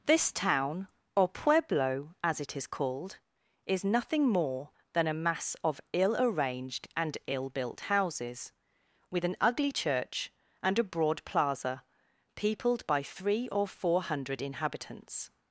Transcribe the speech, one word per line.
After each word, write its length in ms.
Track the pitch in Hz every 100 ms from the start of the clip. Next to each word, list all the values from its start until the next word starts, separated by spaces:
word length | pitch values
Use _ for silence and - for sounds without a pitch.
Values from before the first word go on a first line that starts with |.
This 260 | - 311 -
town, 560 | - 190 139 139 170 196 _ _
or 120 | - 180
pueblo 880 | - - 311 - 156 131 131 151 -
as 180 | 170 147
it 140 | 143
is 100 | 143
called, 520 | - - 135 131 185 - _ _ _ _
is 180 | - 185
nothing 440 | 196 233 - 311 277
more 440 | 190 143 131 143 _ _
than 140 | 170 160
a 60 |
mass 420 | 156 165 165 - -
of 160 | 165 147 _
ill 240 | 175 190 233
arranged 680 | 247 165 135 127 131 - -
and 220 | - 160 - -
ill 220 | 135 135
built 320 | 135 123 -
houses, 720 | - 202 185 - 120 123 - _ _ _ _ _ _
with 140 | 180
an 100 | 170 -
ugly 300 | 226 240 285
church 640 | - 156 127 - - - _ _ _
and 160 | 185 196
a 60 |
broad 420 | 196 170 151 160
plaza, 580 | - 180 143 135 127 131 _ _ _ _ _
peopled 500 | - 214 214 240 240 -
by 140 | 143
three 480 | 143 - 190 214 247
or 180 | 208 202
four 360 | - 180 175
hundred 380 | 165 143 135 135
inhabitants. 920 | 139 135 156 - - - - - - _ _